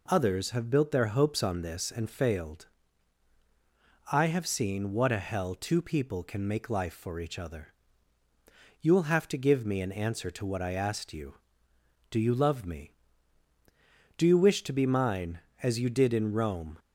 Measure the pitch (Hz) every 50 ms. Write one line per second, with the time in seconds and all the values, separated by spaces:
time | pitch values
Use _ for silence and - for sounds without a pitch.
0 | _ - 185 185 135 101 92 92 95 - - 123 117 117 127 143 151 151 - 131
1 | 117 107 104 135 147 151 - - - 98 87 87 85 85 80 85 - - - 120
2 | 110 - - - 139 123 104 90 82 76 80 - - _ _ _ _ _ _ _
3 | _ _ _ _ _ _ _ _ _ _ _ _ _ _ _ _ _ _ _ _
4 | _ - - 143 160 165 160 185 165 - - - 120 98 95 98 101 101 98 110
5 | 127 131 117 101 98 - 117 101 92 90 92 - - - 170 170 165 - - 151
6 | 127 - 98 90 85 - - 104 98 101 104 110 - - 113 95 92 85 - -
7 | - 98 82 85 85 80 - - 87 80 82 78 78 - _ _ _ _ _ _
8 | _ _ _ _ _ _ _ _ _ - _ - - - _ _ - 156 180 196
9 | 165 147 165 160 - - - 135 127 139 143 131 113 104 101 95 92 95 95 104
10 | 104 113 113 - - 90 - - 101 95 95 92 90 90 92 92 98 104 107 -
11 | - - - 78 71 69 - - _ _ _ _ _ _ _ _ _ _ _ _
12 | _ _ - 113 110 120 120 123 143 147 147 127 98 87 82 71 76 - _ _
13 | _ _ _ _ _ _ _ _ _ _ _ _ _ _ _ _ _ _ _ _
14 | _ _ _ - 160 175 180 175 180 202 190 - - - 135 135 135 131 131 131
15 | 131 120 98 92 90 85 85 85 _ _ _ _ - 127 117 113 123 123 117 131
16 | 131 123 117 110 110 107 104 110 113 107 95 85 80 80 76 - _ _